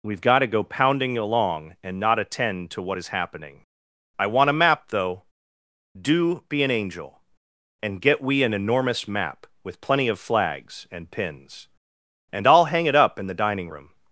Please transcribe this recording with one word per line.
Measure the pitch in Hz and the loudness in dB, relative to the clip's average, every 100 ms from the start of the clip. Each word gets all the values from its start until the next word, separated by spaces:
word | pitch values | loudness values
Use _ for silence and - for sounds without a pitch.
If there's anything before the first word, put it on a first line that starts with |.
We've | 107 98 | -8 -2
got | 123 131 | 2 4
to | 127 | 2
go | 110 | -2
pounding | 101 - 135 139 131 120 | -4 2 2 2 -2 -4
along, | 104 117 98 80 80 87 | -2 0 0 -4 -10 -14
and | 95 92 | -10 -2
not | 107 113 | 0 0
attend | 101 - 117 92 87 | -2 -4 -4 -4 -10
to | - | -10
what | 92 92 | -6 -8
is | 87 | -6
happening. | 95 85 82 73 69 _ _ _ _ _ - | -8 -8 -10 -16 -20 _ _ _ _ _ -4
I | 101 | 0
want | 120 139 | 4 4
a | 151 | 4
map, | 170 151 _ | 4 2 _
though. | 104 92 92 _ _ _ _ _ _ _ 95 | -4 -4 -6 _ _ _ _ _ _ _ -8
Do | 92 165 170 170 _ | 0 2 0 -4 _
be | 147 | -2
an | 135 | 0
angel, | 117 98 85 69 _ _ _ _ _ _ _ | 0 -4 -10 -14 _ _ _ _ _ _ _
and | 107 95 | -8 0
get | 139 - | 0 2
we | 131 139 | 0 0
an | 123 | 2
enormous | 104 101 127 127 117 - | 0 0 0 0 -4 -4
map | 104 82 - - _ | -4 -4 -8 -20 _
with | 92 - | -14 -12
plenty | - 139 123 | -2 0 0
of | 101 | -2
flags | - 113 87 71 - - - | 0 0 0 -4 -14 -20 -16
and | 110 82 | -14 -12
pins | - 90 71 67 - - _ _ _ _ _ _ | -6 -6 -8 -18 -20 -20 _ _ _ _ _ _
and | 98 110 | 2 6
I'll | 170 156 | 8 6
hang | 170 165 | 2 2
it | |
up | 143 117 - | 4 4 2
in | 95 | -8
the | |
dining | 90 107 98 85 | -2 -2 -2 -8
room. | 76 71 _ _ | -14 -18 _ _